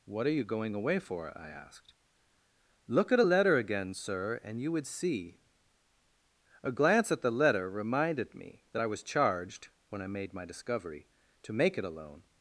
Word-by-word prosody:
"What 105 +4 -4
are - - +4
you 150 -4 +1
going 110 -1 -4
away 140 - +1
for?" 90 - -9
I - - -14
asked. - - -17 0.9
"Look 195 +6 +3
at 250 - +7
a - - +9
letter 190 -1 +7
again, 100 -5 -2
sir, 100 +4 -4
and 110 +3 -8
you 155 +4 -2
would 155 -5 -2
see." 90 - -4 1.2
A 135 - -2
glance 170 - +5
at 160 - +1
the 125 - +2
letter 115 -7 +4
reminded 130 +11 -1
me - - -17
that - - -1
I 115 - +1
was 105 -2 -5
charged, - - 0 0.2
when 105 - -9
I 95 - -7
made 100 0 -7
my 90 -2 -9
discovery, 90 -3 -7 0.4
to 110 - -10
make 185 +12 +3
it - - -3
alone. 80 -4 -12
110 Hz, 185 wpm, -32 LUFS, 95-155 Hz, 1.2 s, a